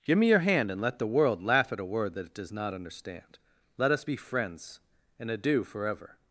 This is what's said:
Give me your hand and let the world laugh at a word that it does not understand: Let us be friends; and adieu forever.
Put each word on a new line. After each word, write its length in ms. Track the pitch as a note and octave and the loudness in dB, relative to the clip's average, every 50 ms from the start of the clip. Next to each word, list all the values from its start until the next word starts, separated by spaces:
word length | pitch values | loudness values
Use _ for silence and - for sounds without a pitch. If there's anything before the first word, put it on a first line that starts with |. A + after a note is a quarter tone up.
| _ | _
Give 140 | - D#3 | 2 4
me 120 | G#3 A3+ A3+ | 4 6 6
your 100 | A3 F#3+ | 6 6
hand 320 | E3 G3 F#3+ D3+ A2+ G2 | 4 4 2 2 2 0
and 100 | F#2 F#2+ | -2 -2
let 180 | G#2+ B2 - - | -2 -2 -2 -2
the 80 | A#2+ | -2
world 360 | G#2+ A2+ D3 D#3 B2+ G#2+ E2+ F2+ | 0 2 4 4 4 2 0 0
laugh 280 | G#2+ B2 C3+ B2+ - | 4 4 4 4 2
at 80 | B2 G2+ | -4 -6
a 60 | F#2+ | -6
word 280 | F2+ G2+ A2+ G#2+ G2+ E2 | -4 -2 -2 -2 -2 -4
that 100 | G2 F2+ | -6 -8
it 80 | - _ | -8 _
does 180 | - G2 E2 | -10 -10 -8
not 220 | G2+ G#2+ G#2+ G#2 | -6 -6 -4 -4
understand: 680 | F#2+ F#2 F2+ E2+ - - _ G2 F2+ E2+ - _ - _ _ _ _ _ _ _ _ | -6 -6 -10 -12 -14 -12 _ -12 -12 -12 -16 _ -20 _ _ _ _ _ _ _ _
Let 160 | - B2+ C#3 | 0 2 2
us 120 | D3+ C#3+ | 2 0
be 140 | - - C#3+ | -2 -6 -6
friends; 640 | - - - B2+ B2+ A2 F#2 E2+ D#2+ - - - - _ _ _ _ _ _ _ - | -6 -6 -4 -2 -2 -2 -2 -8 -12 -16 -18 -20 -20 _ _ _ _ _ _ _ -10
and 120 | A#2+ A2+ | -6 -6
adieu 320 | A2+ G#2 G2 D3 D3+ B2+ F#2 | -6 -2 0 2 2 2 0
forever. 560 | - - G#2 G#2 G#2+ G#2 G2 F2 - - _ _ _ | -2 -6 -4 -4 -4 -4 -6 -10 -20 -20 _ _ _